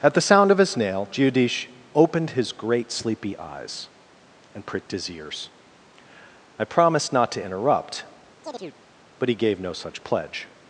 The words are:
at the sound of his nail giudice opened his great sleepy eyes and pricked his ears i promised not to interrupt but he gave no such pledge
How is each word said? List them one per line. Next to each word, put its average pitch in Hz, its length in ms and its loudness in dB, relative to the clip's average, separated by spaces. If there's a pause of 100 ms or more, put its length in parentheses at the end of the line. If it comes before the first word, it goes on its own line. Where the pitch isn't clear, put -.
at 143 120 4
the 170 60 4
sound 202 300 6
of 190 80 6
his 190 180 2
nail 101 340 -2
giudice 131 580 2 (260)
opened 160 360 4
his 123 220 -2
great 117 380 -2
sleepy 104 480 -4
eyes 73 500 -14 (640)
and 101 100 -14
pricked - 280 -8
his 92 180 -8
ears 78 400 -14 (1080)
i 110 60 -2
promised 165 480 2
not 123 200 2
to - 120 -6
interrupt 98 600 -2 (1160)
but 123 100 0
he 120 60 2
gave 104 240 2
no 90 140 -6
such - 300 -12
pledge - 460 -4 (200)